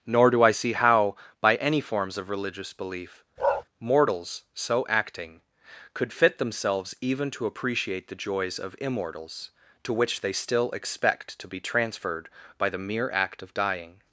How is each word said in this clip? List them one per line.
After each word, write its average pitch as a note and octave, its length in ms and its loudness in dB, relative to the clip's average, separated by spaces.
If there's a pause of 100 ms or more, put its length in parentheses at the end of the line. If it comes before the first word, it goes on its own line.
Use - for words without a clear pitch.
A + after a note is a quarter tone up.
Nor A#2+ 260 8
do A#2 120 6
I A2+ 80 10
see A#2 220 -2
how, A2 420 4 (240)
by A2 160 4
any D3 260 0
forms G2 360 -4
of F#2+ 120 -6
religious G2 440 -6
belief, F#2 520 -10 (540)
mortals, A2+ 640 2 (100)
so B2 340 -2
acting, E2+ 540 -2 (520)
could A#2+ 200 -2
fit - 240 4
themselves G2+ 640 -2
even C3 300 -2
to - 140 -6
appreciate G#2 640 -4
the - 80 -10
joys F#2+ 440 -4
of F#2+ 200 -10
immortals F2 720 -6 (300)
to B2 120 -4
which A#2+ 280 2
they G2 120 -2
still A#2+ 380 0
expect - 680 -2
to - 80 -16
be F#2 120 -10
transferred G2 680 -4 (280)
by G2 120 0
the F2+ 80 -4
mere G#2+ 340 -4
act F#2+ 300 -2
of F#2 120 -14
dying. F#2 480 -4 (120)